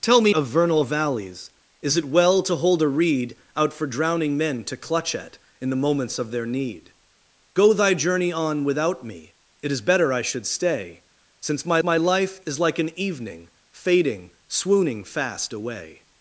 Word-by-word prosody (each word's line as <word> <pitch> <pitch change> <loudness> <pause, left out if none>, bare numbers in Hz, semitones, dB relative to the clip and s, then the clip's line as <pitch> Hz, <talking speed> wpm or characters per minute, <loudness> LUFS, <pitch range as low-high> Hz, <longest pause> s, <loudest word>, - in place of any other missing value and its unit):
Tell 245 +1 +7
me 210 -3 +5
of 155 -8 +1
vernal 160 +2 +3
valleys! 125 -11 -3 0.3
Is 145 +2 +1
it 170 - +1
well 175 +6 +5
to 180 -2 0
hold 175 -1 +2
a 155 - +4
reed 140 -5 0 0.2
Out 155 0 +1
for 155 0 -5
drowning 155 +2 -1
men 145 -8 -2
to 130 - -5
clutch 165 +4 -2
at - - -10 0.2
in 130 - -4
the 130 +1 -1
moments 140 -5 -1
of 120 -2 -5
their 120 -1 -3
need? 125 0 -6 0.6
Go 205 +3 +7
thy 200 -2 +4
journey 175 +2 +1
on 155 -3 -2
without 150 0 -1
me; 85 -9 -15 0.3
it 145 - -3
is 135 -3 -2
better 180 -6 +3
I 125 -2 -1
should - - -3
stay, - - -2 0.4
Since 150 -1 -4
my 170 -1 +3
my 170 0 +2
life 190 +3 +1
is 155 -1 -5
like 170 -1 +1
an 160 0 -1
evening, 115 - -6 0.2
fading, 140 - 0 0.2
swooning 175 - +1
fast - - -4
away! 105 -7 -10
155 Hz, 180 wpm, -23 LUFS, 130-175 Hz, 0.6 s, Tell